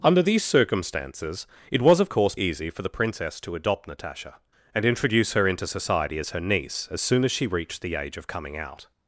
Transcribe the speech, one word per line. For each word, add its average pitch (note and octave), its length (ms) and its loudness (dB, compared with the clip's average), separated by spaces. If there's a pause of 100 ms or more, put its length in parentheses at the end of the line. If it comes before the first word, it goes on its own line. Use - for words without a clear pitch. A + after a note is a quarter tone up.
"Under F3+ 200 6
these G#3 200 4
circumstances, E2+ 1000 0 (240)
it A#2+ 120 0
was, E3+ 180 8
of G3 100 0
course, G2+ 280 2
easy D#2+ 320 -2
for - 120 -10
the F#2 80 -4
Princess G#2 520 -4
to F2 140 -6
adopt G2 320 -2
Natasha, - 480 -12 (380)
and A2 120 0
introduce A#2 480 2
her G2+ 120 4
into F#2 220 0
Society D#2 500 -2
as D2+ 120 -6
her F2 100 -6
niece F2+ 500 -2
as F2 120 -6
soon B2+ 220 2
as B2+ 80 0
she - 140 -4
reached F2 360 -4
the E2 140 -4
age C#2+ 200 -6
of D#2+ 120 -12
coming D2 280 -10
out. C#2+ 320 -12 (200)